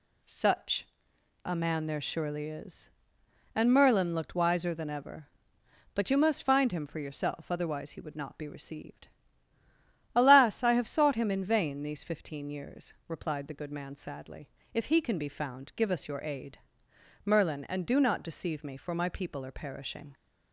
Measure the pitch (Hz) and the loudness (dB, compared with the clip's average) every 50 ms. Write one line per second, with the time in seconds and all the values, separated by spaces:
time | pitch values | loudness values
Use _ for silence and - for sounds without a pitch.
0 | _ _ _ _ _ - - - - 208 - - _ - - - - _ _ _ | _ _ _ _ _ -14 -8 2 2 2 2 2 _ -6 -6 -6 -6 _ _ _
1 | _ _ _ _ _ _ _ _ _ - 180 170 170 165 165 160 156 156 156 147 | _ _ _ _ _ _ _ _ _ -4 -2 0 0 0 0 0 -2 -2 -4 -2
2 | - - - 165 156 147 147 151 147 156 156 156 - 185 - - - - _ _ | -4 -4 -2 -2 -2 -2 -4 -6 -6 -6 -8 -10 -10 -12 -14 -16 -16 -18 _ _
3 | _ _ _ _ _ _ _ _ _ _ _ - 233 240 247 269 285 262 233 196 | _ _ _ _ _ _ _ _ _ _ _ 2 4 6 6 8 8 6 6 4
4 | 180 175 170 165 160 - - 180 170 170 175 175 165 175 165 160 160 147 147 147 | 2 2 0 -2 -4 -4 0 2 2 2 2 2 0 -2 -4 -2 -4 -4 -6 -6
5 | - - - 156 147 _ _ _ _ _ _ _ _ _ _ _ _ _ _ - | -8 -10 -12 -12 -14 _ _ _ _ _ _ _ _ _ _ _ _ _ _ -4
6 | 202 - 262 277 302 320 285 - - - 262 277 269 233 180 165 151 - - 160 | 0 2 4 4 4 4 2 2 2 2 4 4 4 2 0 -2 -6 -6 -6 -8
7 | 143 139 143 - - 160 143 - - - 175 170 175 160 151 143 139 - - - | -8 -6 -4 -2 -2 -2 -2 -4 -4 -4 -2 -2 0 -2 -2 -4 -6 -8 -10 -10
8 | - 151 151 156 143 131 - - 156 147 - - - - 160 151 - - - _ | -12 -10 -8 -8 -8 -8 -8 -8 -10 -8 -8 -10 -10 -10 -10 -10 -10 -14 -18 _
9 | - - _ _ _ _ _ _ _ _ _ _ _ _ _ _ _ _ _ _ | -20 -20 _ _ _ _ _ _ _ _ _ _ _ _ _ _ _ _ _ _
10 | _ _ _ 240 254 269 285 285 254 220 - - - 240 240 240 233 - - - | _ _ _ 6 10 10 10 10 10 6 2 0 2 4 4 4 2 0 2 4
11 | 294 294 269 220 233 208 196 190 190 185 226 220 175 147 139 143 147 151 151 - | 4 4 4 2 0 0 0 -2 0 2 2 2 2 0 -2 -4 -6 -6 -6 -8
12 | - - 165 - - - 160 147 143 143 147 143 143 - - - - - - _ | -6 -8 -8 -8 -8 -10 -10 -8 -8 -8 -8 -8 -10 -12 -14 -14 -16 -16 -18 _
13 | _ - - - - 165 147 143 139 - 143 - 151 143 147 147 139 139 139 - | _ -10 -10 -6 -4 -4 -4 -4 -6 -8 -8 -8 -8 -8 -6 -8 -8 -10 -10 -10
14 | - 156 143 147 147 - 147 147 151 _ _ _ _ _ - 226 - - 302 330 | -10 -10 -10 -10 -12 -14 -14 -14 -14 _ _ _ _ _ -4 -4 0 2 0 2
15 | 302 - 208 160 147 143 - - 151 135 123 131 135 - _ - 220 196 185 - | 2 0 -2 -2 -2 -6 -4 -4 -6 -6 -6 -10 -14 -14 _ -2 0 0 0 -4
16 | - - 143 135 - 151 143 131 - 139 - - _ _ _ _ _ _ _ _ | -2 -8 -8 -6 -6 -6 -6 -6 -10 -14 -16 -20 _ _ _ _ _ _ _ _
17 | - - _ _ - 202 208 214 196 170 147 143 143 - - 190 170 156 247 285 | -20 -20 _ _ 0 4 4 4 4 4 0 -4 -6 -4 -4 -4 0 2 4 4
18 | 277 233 175 - 147 165 - - - 175 156 147 - 143 135 139 - - 170 170 | 4 4 2 0 -4 -8 -8 -4 -4 -4 -4 -4 -6 -10 -10 -8 -6 -4 -2 -2
19 | 175 180 - - 190 - - 139 131 131 - - - 139 135 143 135 - - - | -2 -2 -2 -4 -6 -6 -6 -8 -8 -8 -10 -10 -10 -8 -8 -8 -10 -10 -10 -10
20 | - 143 139 _ _ _ _ _ _ _ | -14 -14 -18 _ _ _ _ _ _ _